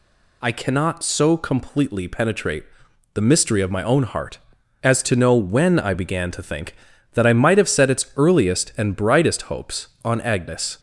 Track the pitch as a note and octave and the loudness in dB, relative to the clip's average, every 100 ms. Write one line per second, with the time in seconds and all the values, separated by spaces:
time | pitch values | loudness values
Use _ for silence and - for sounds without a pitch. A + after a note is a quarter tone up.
0 | _ _ _ _ A#2+ - - C3+ D#3+ - | _ _ _ _ -6 -4 -2 0 -2 -4
1 | - - D3 E3 - C3 - D3 C#3 G2 | -6 0 2 2 0 -4 -2 -2 -2 -4
2 | F2+ - A2+ G#2 - D2+ - _ _ _ | -8 -4 -4 -2 -6 -6 -10 _ _ _
3 | _ - G#2+ E3 - G#2+ F#2+ F#2+ F#2 C#3 | _ -2 2 2 2 0 0 -2 0 0
4 | A#2+ D#2+ B1+ - _ _ _ _ C3 C3 | 0 -6 -8 -16 _ _ _ _ 0 0
5 | - B2 B2 B2 F2+ A2+ F3+ E3+ G2+ F#2 | 0 2 4 2 2 0 2 2 0 -4
6 | F2+ F#2 F2+ - - D2 D#2 - _ _ | -4 -4 -4 -8 -10 -10 -10 -16 _ _
7 | _ - A#2 A#2 D3 G3+ F#3+ - C3+ C3 | _ 0 4 4 4 4 2 2 2 2
8 | - - D#3 F3+ F2+ F2+ - - G#2+ F#2 | -4 0 4 4 2 0 -6 -4 -4 0
9 | G#2+ D3 C#3 - - B1+ - - - _ | 2 4 2 -2 -8 -10 -8 -12 -14 _
10 | - A2+ A#2 G2+ D#2+ E2 - - | -4 -4 -2 -4 -4 -10 -10 -10